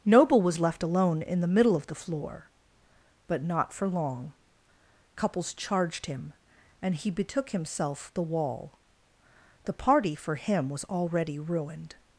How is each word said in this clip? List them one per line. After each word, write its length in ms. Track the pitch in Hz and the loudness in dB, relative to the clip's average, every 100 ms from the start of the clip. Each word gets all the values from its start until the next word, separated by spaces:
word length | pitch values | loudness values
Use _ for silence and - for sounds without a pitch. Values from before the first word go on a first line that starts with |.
Noble 380 | 202 226 285 254 | 8 8 8 6
was 180 | 180 165 | 4 2
left 220 | 165 - | 0 0
alone 400 | 165 180 185 156 | 0 2 2 2
in 200 | - 180 | -2 -2
the 60 | 170 | 2
middle 280 | 190 240 | 4 6
of 120 | 170 - | 4 -2
the 80 | |
floor, 540 | 156 - 156 127 - - _ _ _ _ _ _ _ - | -12 -8 -6 -8 -12 -18 _ _ _ _ _ _ _ -4
but 140 | 143 | -2
not 320 | 160 165 - | 0 0 -2
for 140 | - 196 | -2 -2
long. 460 | 180 147 123 135 - _ _ _ _ _ _ _ - | 0 -2 -4 -10 -16 _ _ _ _ _ _ _ -4
Couples 360 | 214 185 170 | -2 -2 -8
charged 540 | - - 190 175 - - | -10 -2 0 0 -2 -8
him, 280 | 135 147 - _ _ _ _ | -10 -10 -16 _ _ _ _
and 140 | 185 165 | -4 -2
he 140 | 214 | -4
betook 400 | 175 196 277 269 | -4 -2 -2 -2
himself 600 | 185 160 - 147 139 - | -6 -6 -4 -4 -4 -8
the 80 | - | -6
wall. 560 | 165 165 147 117 - _ _ _ _ _ _ _ _ _ - | -2 -2 -2 -6 -12 _ _ _ _ _ _ _ _ _ -8
The 80 | |
party, 420 | - - 294 202 151 | -2 4 4 4 -4
for 200 | - 147 | -6 -4
him, 340 | - 196 135 | 0 0 0
was 160 | 143 - | -6 -6
already 520 | 180 175 170 160 147 | -4 0 0 -2 -6
ruined. 580 | 156 170 147 160 160 - _ | -4 -4 -4 -10 -16 -20 _